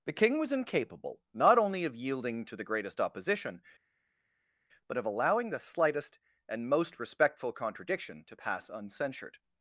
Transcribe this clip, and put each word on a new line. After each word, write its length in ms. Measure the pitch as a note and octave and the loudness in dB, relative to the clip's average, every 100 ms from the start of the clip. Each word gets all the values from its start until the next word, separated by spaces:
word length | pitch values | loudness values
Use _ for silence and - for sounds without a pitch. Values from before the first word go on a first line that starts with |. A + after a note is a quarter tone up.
The 80 | - | -8
king 260 | D3 A3 D4+ | 4 4 4
was 120 | D4+ | 0
incapable, 680 | C4 B3 E3+ A#2 - - - _ | -2 0 -2 -2 -6 -10 -10 _
not 280 | A2 D#3+ A#3 | 6 8 8
only 260 | G#3 F#3+ | 6 0
of 100 | E3 | -2
yielding 480 | A2+ C3 C3+ B2 A#2 | -4 -4 -2 -2 -4
to 100 | A2 | -6
the 80 | G2+ | -8
greatest 360 | G2 G#2+ G2 - | -2 -2 -2 -2
opposition, 600 | F#2+ G#2 F#2+ G3+ A#2 F2+ - - _ _ _ _ _ _ _ _ _ _ _ | -2 0 -2 -2 -2 -10 -18 -20 _ _ _ _ _ _ _ _ _ _ _
but 100 | B2 | -4
of 80 | |
allowing 460 | G#2+ G#2 D3 A3 A#3 | -2 0 2 2 0
the 80 | C#3 | -6
slightest 600 | - - D#3 D3 - - _ _ - | -6 2 2 2 -8 -20 _ _ -8
and 200 | A2+ A#2+ | -6 2
most 320 | D3+ E3 - | 2 2 -4
respectful 500 | A#2 - C#3+ - B2 | -10 2 2 4 -8
contradiction 720 | - A2+ G2+ F#2 F#3 - D#2 | -4 -6 -6 -6 -4 -4 -14
to 120 | - | -18
pass 360 | A2 A2+ F#2+ - | -10 -6 -6 -6
uncensured. 680 | G#2+ G#2 - C#3+ C3 F2+ - _ _ | -10 -10 -4 -4 -4 -12 -16 _ _